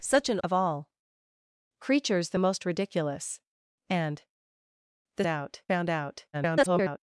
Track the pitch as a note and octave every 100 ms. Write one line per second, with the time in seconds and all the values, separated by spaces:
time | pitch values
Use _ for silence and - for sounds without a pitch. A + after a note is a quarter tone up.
0 | - C#4 - G3+ F3 F#3 F#3 D3 D3+ _
1 | _ _ _ _ _ _ _ _ - C#4
2 | - F#3 E3+ F#3 F#3 F#3+ F3+ E3+ G3 F3+
3 | D3 D3+ - - _ _ _ _ _ F3+
4 | D#3+ D3 _ _ _ _ _ _ _ _
5 | _ - E3+ D#3 C#3 - - F3+ E3+ D#3+
6 | C#3+ - - D3 E3 D#3+ F#3 F3 F#3 C#3+
7 | _